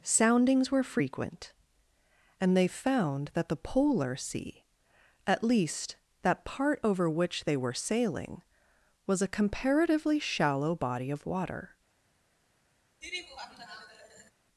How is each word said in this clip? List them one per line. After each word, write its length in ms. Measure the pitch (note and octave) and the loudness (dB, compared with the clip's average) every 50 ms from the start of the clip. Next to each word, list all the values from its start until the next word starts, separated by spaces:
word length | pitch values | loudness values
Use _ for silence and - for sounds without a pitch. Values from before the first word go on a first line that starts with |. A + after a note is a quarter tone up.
| _ | _
Soundings 680 | - - - - A3+ A#3+ B3 B3 B3+ C4+ C4 C4 - | 0 2 4 6 6 6 6 4 4 4 2 2 2
were 120 | C#4 C4+ B3+ | 0 0 0
frequent, 680 | - - - C#3+ B2+ - - B2 - - - - - _ _ _ _ _ _ _ _ _ _ _ _ _ _ _ _ _ _ | 0 0 -2 -2 -2 -2 -6 -6 -6 -8 -12 -16 -18 _ _ _ _ _ _ _ _ _ _ _ _ _ _ _ _ _ _
and 180 | F#3+ F#3 F#3 | 2 4 6
they 100 | F#3 F#3 | 6 4
found 640 | F3+ - - - C4 C4 G#3+ F#3 D3 C3+ C#3 C#3+ - _ | 2 0 -2 -2 0 2 2 0 0 -2 -4 -6 -4 _
that 140 | E3+ E3 - | -4 -2 -2
the 60 | E3 | -6
polar 600 | - - - - C4 C#4+ D4 C#4 F#3 C3+ B2+ B2+ | -6 -6 -2 0 2 2 4 2 0 0 -2 -4
sea 500 | - - - - - - - - - _ _ _ _ _ _ _ _ _ _ _ _ _ | -6 -8 -8 -8 -8 -10 -10 -14 -18 _ _ _ _ _ _ _ _ _ _ _ _ _
at 160 | - F#3+ - - | 0 0 2 2
least 520 | A#3 B3 A3+ E3+ D3 - - - - - _ _ _ _ _ - | 2 4 4 2 2 -2 -8 -10 -10 -12 _ _ _ _ _ 0
that 200 | F#3 F3 - _ | 0 0 0 _
part 360 | - - - C4+ D4 D4 - - | -14 -6 -2 0 0 0 2 0
over 240 | A3 G3 F#3 F3 | 0 2 2 2
which 360 | E3 D3+ E3 F3+ E3+ - - - | 0 2 0 0 0 -2 -4 -2
they 120 | - D3 | -2 0
were 180 | C3+ B2+ A#2+ B2+ | 0 0 -2 -4
sailing 680 | - - - G#3+ A#3 B3 G#3 C#3 - - - - F3 _ _ _ _ _ _ _ _ _ _ _ _ _ | -4 -4 -2 0 0 0 0 -2 -4 -6 -8 -12 -16 _ _ _ _ _ _ _ _ _ _ _ _ _
was 160 | - F#3+ F3+ | -2 0 0
a 60 | G3 | 0
comparatively 920 | F#3 - - G#3 G3+ - - - C4 C#4 D4+ E4+ E4 D#4 D4+ - D#4 D4+ | -2 0 0 0 0 0 -2 0 2 2 4 4 2 2 0 2 0 0
shallow 580 | D4 - - - - E3+ D3 C#3 C3+ C#3+ D#3 F3 | 0 -2 -4 -2 0 2 2 2 0 0 -2 -2
body 360 | D#3+ C#3 B2 B2 B2 B2+ C3+ | -2 -2 -4 -4 -4 -4 -6
of 160 | C#3+ C#3+ - | -6 -8 -6
water. 480 | - D#3+ F#3+ F3+ - - - - - - _ _ _ _ _ _ _ _ _ _ _ _ _ _ _ _ _ _ _ _ _ _ _ _ _ - F4 F4+ F4+ E4+ E4 C4+ B3+ A#3+ - - - A#3 - F4+ F4+ - - - - - - - - - _ _ _ _ _ _ | -6 -4 -4 -4 -6 -6 -10 -12 -16 -20 _ _ _ _ _ _ _ _ _ _ _ _ _ _ _ _ _ _ _ _ _ _ _ _ _ -14 -12 -12 -12 -12 -12 -16 -16 -16 -16 -16 -20 -18 -18 -18 -18 -20 -20 -20 -20 -20 -20 -20 -20 -20 _ _ _ _ _ _